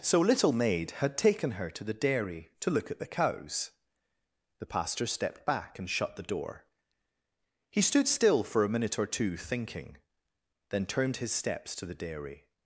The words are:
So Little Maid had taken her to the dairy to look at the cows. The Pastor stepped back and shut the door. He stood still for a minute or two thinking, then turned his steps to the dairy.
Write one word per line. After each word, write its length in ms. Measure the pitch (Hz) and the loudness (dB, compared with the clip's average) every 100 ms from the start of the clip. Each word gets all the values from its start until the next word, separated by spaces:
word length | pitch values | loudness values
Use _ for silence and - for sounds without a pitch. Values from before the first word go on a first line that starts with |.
So 160 | - 180 | 4 6
Little 320 | 185 254 180 | 6 6 4
Maid 400 | 117 120 87 82 | 4 4 2 0
had 240 | - 139 | -2 -2
taken 360 | 143 220 208 147 | 4 2 4 -2
her 180 | 98 87 | -4 -6
to 140 | - | -6
the 100 | 104 | -6
dairy 560 | 110 139 131 98 82 82 _ | -2 0 2 -2 -6 -12 _
to 100 | - | 0
look 180 | 139 - | 0 -2
at 80 | - | -8
the 80 | |
cows. 680 | - - 147 - 73 - - _ _ _ _ _ _ _ _ _ | -6 0 0 0 -8 -8 -8 _ _ _ _ _ _ _ _ _
The 80 | |
Pastor 400 | 101 98 82 - | -4 -2 -2 -4
stepped 400 | 120 - 98 - | -4 -2 -2 -2
back 320 | - 113 87 - | -2 -2 -4 -10
and 100 | 92 | -4
shut 280 | - 107 | -2 -2
the 80 | - | -4
door. 420 | 92 87 73 - _ _ _ _ _ _ _ _ _ _ _ | -4 -4 -4 -10 _ _ _ _ _ _ _ _ _ _ _
He 120 | 208 | 0
stood 260 | 190 285 277 | 4 4 2
still 360 | - 220 143 | 4 4 4
for 200 | 98 113 | 2 2
a 60 | 101 | 4
minute 280 | 117 113 - | 2 0 -2
or 80 | |
two 320 | 104 - 107 85 | -2 0 -2 -2
thinking, 600 | - 123 113 85 67 73 _ _ _ _ _ _ _ | -6 -6 -6 -10 -12 -18 _ _ _ _ _ _ _
then 180 | 101 95 | -4 0
turned 300 | - 131 127 | 0 0 -2
his 140 | 117 | -4
steps 440 | - 117 82 - | -2 -2 -4 -8
to 100 | - | -10
the 80 | 87 | -8
dairy. 520 | 82 85 78 71 71 _ _ | -8 -6 -6 -8 -12 _ _